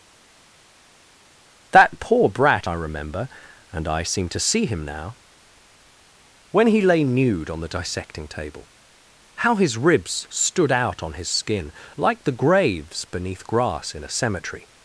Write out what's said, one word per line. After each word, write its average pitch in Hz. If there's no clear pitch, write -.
That -
poor 226
brat, 117
I 87
remember, 78
and 82
I 80
seem 90
to 95
see 220
him 87
now, 78
when 220
he 214
lay 175
nude 123
on 80
the 82
dissecting 82
table, -
how 233
his 151
ribs 131
stood -
out 123
on 80
his 85
skin 90
like 208
the 143
graves 131
beneath 92
grass 110
in 76
a 73
cemetery. -